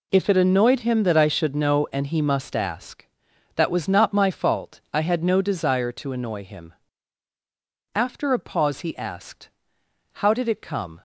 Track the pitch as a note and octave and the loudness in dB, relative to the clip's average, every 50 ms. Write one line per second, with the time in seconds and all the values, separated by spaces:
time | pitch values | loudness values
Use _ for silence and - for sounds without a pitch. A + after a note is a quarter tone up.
0 | _ _ - F#3+ - - F#3+ F#3 F3+ F#3 F#3 F#3+ G#3 B3 C4+ B3+ - A#3 A#3 A3 | _ _ 0 2 2 4 2 4 4 4 4 4 4 4 2 2 0 0 0 2
1 | G#3 F#3 D#3 D#3 D3+ D3+ - - D#3+ D3+ C3+ D3 D3+ D3 D3 D3 D3 - - C#3 | 2 4 4 4 4 4 2 0 -2 -2 0 0 2 2 2 2 0 0 -2 -4
2 | C#3+ C#3 D#3+ D#3+ D3+ D3 C#3 C3 - - - A#2 G2+ F2+ E2 D#2+ - - - - | -4 -2 0 0 2 2 0 0 -2 -4 -4 -2 -2 -2 -4 -8 -14 -20 -20 -20
3 | _ _ _ _ _ _ _ _ _ _ _ - D#3 A2+ D#3 F3+ D3 F#3+ F#3+ G3 | _ _ _ _ _ _ _ _ _ _ _ 0 0 2 0 -2 0 2 4 4
4 | A3 - - G3+ G3 F#3+ F3+ - - D3+ A#2 G2 F2+ _ - - _ _ - D3+ | 2 2 2 2 2 2 0 0 0 0 0 0 -4 _ -18 -20 _ _ -4 -2
5 | D#3 F3 F3 E3 E3 F3+ F#3 F#3+ F#3+ G3+ G3 E3 - C#3+ C3 B2+ B2 A#2+ - - | 0 0 0 0 2 2 2 2 0 0 -2 -2 0 0 0 0 -2 -4 -6 -8
6 | - C#3 C3 B2 B2 A#2 A2 G2+ G2 F#2+ G#2 F2 E2+ E2 _ _ _ _ _ _ | -8 -6 -6 -4 -4 -6 -6 -8 -8 -10 -14 -14 -14 -16 _ _ _ _ _ _
7 | _ _ _ _ _ _ _ _ _ _ _ _ _ _ _ _ _ _ _ G3+ | _ _ _ _ _ _ _ _ _ _ _ _ _ _ _ _ _ _ _ -4
8 | A#3+ B3+ - - D4 C#4+ C4 G#3 _ - - F3+ D3+ D3 C#3+ - - E3 - - | -4 -4 -4 -6 -2 -2 -2 -2 _ -4 -2 0 0 0 -2 -4 -8 -8 -8 -6
9 | A#2+ G#2 F2+ F2 - - - _ - _ _ _ _ _ _ _ _ _ _ _ | -8 -8 -8 -10 -14 -20 -20 _ -20 _ _ _ _ _ _ _ _ _ _ _
10 | _ _ _ - - G#3 A3 A3 B3+ A3+ A3 _ - - D#3 A#2+ F#2+ E2 D#2+ F2+ | _ _ _ 0 0 2 2 2 0 -2 -2 _ -4 -6 -6 -6 -6 -6 -10 -16